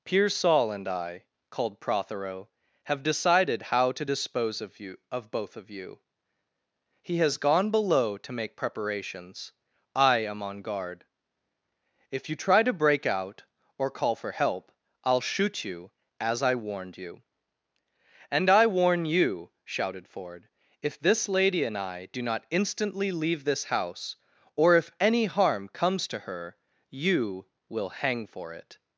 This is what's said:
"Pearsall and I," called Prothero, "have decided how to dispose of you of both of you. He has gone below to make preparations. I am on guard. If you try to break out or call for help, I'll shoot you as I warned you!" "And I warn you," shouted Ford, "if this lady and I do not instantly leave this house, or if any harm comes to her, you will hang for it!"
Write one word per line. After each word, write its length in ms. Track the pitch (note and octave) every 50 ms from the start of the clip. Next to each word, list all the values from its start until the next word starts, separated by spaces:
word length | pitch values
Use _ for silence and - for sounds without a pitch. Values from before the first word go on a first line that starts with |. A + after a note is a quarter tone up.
| _
"Pearsall 680 | - F#3+ G3 G3+ G3+ - - - F3 D#3+ D3 B2 A2
and 160 | G#2 G2 G2
I," 380 | F#2+ F#2 F2+ E2+ F2 F2 F#2+ _ _ _ _ _ _
called 300 | - - B2 A2 G2+ _
Prothero, 720 | - - A2+ G2+ F#2+ - A2 G2 G2 F#2+ F#2+ F#2+ G2+ _ _ _ _ _ _ _ _
"have 180 | - D3 C#3 C3+
decided 720 | D#3 D3+ - - F3+ E3+ F#3 F#3+ D3 A#2+ G#2 - - A#2+
how 180 | B2 B2+ B2+
to 140 | B2+ - D3+
dispose 580 | C#3 C#3 - - - _ B2 A#2 A2 G#2+ -
of 180 | G#2+ G2 _ -
you 180 | G#2 F#2+ F#2 _ _ _
of 200 | B2+ B2+ A2 A2
both 260 | - A#2 G#2 - -
of 120 | A2+ F#2+ A2
you. 300 | G#2 F#2+ F#2 G2 G2+ _ _ _ _ _ _ _ _ _ _ _ _ _ _ _ _ _ _ _ _ _
He 160 | _ - F3
has 200 | E3 D#3+ D3 C#3+
gone 320 | - - C#3+ D3+ F3+ G3+ G#3+
below 480 | G#3 A3 G#3+ F#3+ E3 C#3 A#2+ G#2+ G2+
to 140 | G2+ - -
make 260 | B2+ A#2 A2 G#2 _
preparations. 920 | - C3+ A#2 _ A2+ G#2+ G#2 G#2 G2+ F#2+ - - F#2 F2+ F2+ F#2+ - - - _ _ _ _ _ _ _ _ _
I 240 | C3 C#3 C3+ B2 A#2
am 220 | A2 G#2 G#2 G#2
on 200 | G#2 G2 G2 G2+
guard. 440 | F#2+ A2 G#2 G2 F#2 F2+ F2+ F2 _ _ _ _ _ _ _ _ _ _ _ _ _ _ _ _ _ _ _ _ _ _
If 180 | - C3+ - -
you 60 | D#3
try 280 | D3 - G3 F#3 G#3+ A3+
to 100 | B3+ G#3+
break 320 | D#3+ D3+ D3 D3 C#3 -
out 380 | B2+ G2+ F#2+ F#2 G2 G#2+ - - _ _ _ _ _ _
or 140 | - C#3 C3+
call 240 | - - D3 A#2+ A2+
for 160 | - - G#2+
help, 400 | - - D3 B2 F#2 F#2 _ _ _ _ _ _ _ _ _
I'll 180 | B2+ B2+ B2+
shoot 440 | B2+ - - - G3 G#3 G3+ - -
you 260 | G#2 F2+ E2+ F2 F#2 _ _ _ _ _ _
as 220 | A2+ A2+ A#2+ A#2+
I 140 | C3+ B2+ B2+
warned 420 | B2 A2 G#2 G2+ F#2+ F#2 F#2 F2
you!" 240 | - F#2 F2 F#2 A#2+ _ _ _ _ _ _ _ _ _ _ _ _ _ _ _ _ _ _ _ - - _
"And 180 | C#3+ D3+ F#3 F#3
I 180 | F#3+ G#3+ A3+
warn 380 | A3+ F#3+ F3+ F3+ F3+ F3 F3 E3
you," 460 | D#3 D#3 F#3 E3+ B2 G2 E2+ E2+ - _ _ _
shouted 420 | - - - A2 F#2+ F#2 F#2+ F#2
Ford, 400 | _ - G2 F#2 F2 F2 F2 _ _ _ _ _ _ _ _
"if 180 | - D3 - _
this 280 | - F3 A3 G#3+ -
lady 360 | - F#3+ F#3+ F#3+ G3 F3 E3+ C#3
and 140 | A#2 G#2+
I 280 | G2+ G2 F#2 F2+ F2+ F#2
do 140 | - - B2
not 240 | A#2+ A#2+ A2+ A2 _ _
instantly 640 | D#3 F3+ G#3 - - - G#3+ G#3 - G3 G3 G3
leave 320 | F3+ E3 D#3 E3 E3+ D3 C3+
this 220 | C#3+ C#3 - -
house, 500 | - C3 A2 F#2 F2 F2+ - - - - _ _ _ _ _ _ _ _
or 220 | - D#3 F3 F3
if 140 | E3 D#3 - _ _
any 260 | F#3 A3 A3+ A#3+ A3+
harm 420 | F#3 - G3 G3 D#3+ A#2+ G2+ G2
comes 400 | G2 - - E3+ F#3 F#3+ F#3 -
to 120 | - - G#2+
her, 380 | - - F#2 F2 E2+ F2 _ _ _ _ _ _ _ _
you 580 | - C3+ D3+ F#3+ F#3 D3 A#2 G#2 F#2+ F#2 F#2+ _ _ _ _
will 220 | _ A#2 A2 G2+ F#2
hang 380 | - - - C3+ B2 A#2+ A2
for 260 | - - F#2+ F2 E2 E2
it!" 260 | E2+ - _ - _ _ _ _